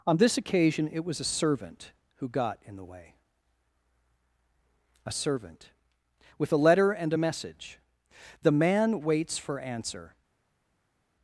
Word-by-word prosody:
On 165 -1 +4
this 235 +5 +5
occasion, 160 - +1
it 160 0 -6
was 165 -6 -5
a 140 - -6
servant 140 - -2 0.2
who 135 - -8
got 120 -4 -3
in 105 - -17
the 95 -1 -15
way 90 -1 -21 1.9
a - - -10
servant, 115 - -5 0.7
with 150 - -3
a 160 - +4
letter 170 +6 +6
and 165 -6 -4
a - - +2
message. 160 - -5 0.6
"The 160 - +5
man 200 +8 +3
waits 155 0 -1
for 145 -3 -7
answer." 115 -10 -9
155 Hz, 135 wpm, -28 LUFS, 120-165 Hz, 1.9 s, letter